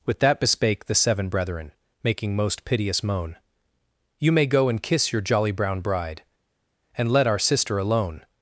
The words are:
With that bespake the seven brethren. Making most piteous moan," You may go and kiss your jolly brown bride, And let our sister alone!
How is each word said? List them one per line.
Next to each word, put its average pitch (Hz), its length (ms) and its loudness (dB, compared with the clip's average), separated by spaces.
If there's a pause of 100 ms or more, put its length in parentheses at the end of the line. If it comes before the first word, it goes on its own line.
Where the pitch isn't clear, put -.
With 117 140 -2
that 143 200 4
bespake 110 460 0
the 104 100 -2
seven 101 340 0
brethren. 90 440 -4 (300)
Making 107 320 -2
most 104 300 -2
piteous 104 380 -2
moan," 90 320 -4 (840)
You 151 100 2
may 156 160 4
go 135 220 4
and 113 120 0
kiss - 300 -2
your 113 100 0
jolly 107 300 2
brown 98 300 -2
bride, 87 420 -4 (720)
And 117 140 0
let 131 180 4
our 104 100 2
sister 107 400 0
alone! 98 440 -2 (180)